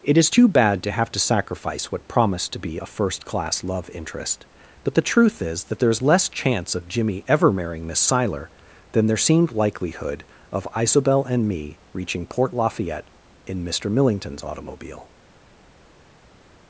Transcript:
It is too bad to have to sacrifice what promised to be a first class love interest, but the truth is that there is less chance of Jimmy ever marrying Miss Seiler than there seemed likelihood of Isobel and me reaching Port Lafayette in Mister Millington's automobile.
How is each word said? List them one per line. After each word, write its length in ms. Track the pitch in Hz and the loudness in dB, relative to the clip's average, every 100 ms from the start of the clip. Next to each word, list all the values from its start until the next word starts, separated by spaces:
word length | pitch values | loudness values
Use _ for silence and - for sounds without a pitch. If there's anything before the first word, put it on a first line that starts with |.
It 140 | - 151 | 4 4
is 140 | 160 | 4
too 180 | - 240 | 6 6
bad 340 | 143 110 98 | 6 4 2
to 80 | 104 | -2
have 200 | 101 113 | -2 -2
to 80 | 104 | -2
sacrifice 720 | - 110 - - - 76 - | 2 0 0 -8 -6 -8 -8
what 160 | 90 - | -8 -2
promised 460 | 127 110 87 - | 2 2 0 -6
to 60 | - | -8
be 180 | 87 82 | -8 -8
a 100 | - | -10
first 400 | - 98 - - | -2 -2 -2 -6
class 380 | 101 80 - | -6 -4 -6
love 260 | 92 92 - | -4 -6 -6
interest, 540 | 87 78 76 67 - - - - - | -12 -10 -8 -6 -8 -10 -20 -20 -6
but 100 | - | 0
the 80 | 160 | 0
truth 400 | - - 233 - | 2 4 4 2
is 240 | 85 90 - | -6 -6 -6
that 140 | 107 | 2
there 100 | 120 | 2
is 140 | 110 | 4
less 260 | 131 180 - | 4 4 2
chance 460 | - - 107 90 - | -2 -2 -2 -2 -6
of 120 | 85 | -4
Jimmy 380 | 117 110 95 - | -2 -2 -2 0
ever 240 | 151 165 | 4 4
marrying 360 | 95 85 82 82 | 2 -4 -6 -6
Miss 120 | 78 | -2
Seiler 520 | - 127 120 73 71 - - - - | 0 0 0 -4 -10 -18 -20 -20 -2
than 160 | 117 110 | 2 2
there 100 | 110 | 2
seemed 360 | - 160 170 | 4 4 4
likelihood 680 | 110 107 - 87 - 76 71 - - - | 2 0 0 -8 -6 -6 -6 -12 -20 -8
of 160 | 95 95 113 | -8 -6 -2
Isobel 480 | 117 143 135 135 123 | 2 2 4 2 2
and 220 | 123 107 | 0 0
me 320 | 85 73 76 - | -2 -8 -14 -12
reaching 340 | 92 90 92 82 | -8 -6 -6 -6
Port 260 | - 127 | -2 -2
Lafayette 560 | 123 110 - 87 76 - _ _ - - | 0 -2 -2 -6 -6 -10 _ _ -20 -10
in 160 | 92 | -6
Mister 260 | 87 - 104 | -4 -4 -2
Millington's 540 | 113 135 101 80 71 | 2 2 2 -6 -10
automobile. 680 | 73 76 73 69 71 71 - _ _ _ _ _ - _ _ _ _ _ - - _ - | -10 -10 -12 -14 -16 -16 -18 _ _ _ _ _ -20 _ _ _ _ _ -20 -20 _ -20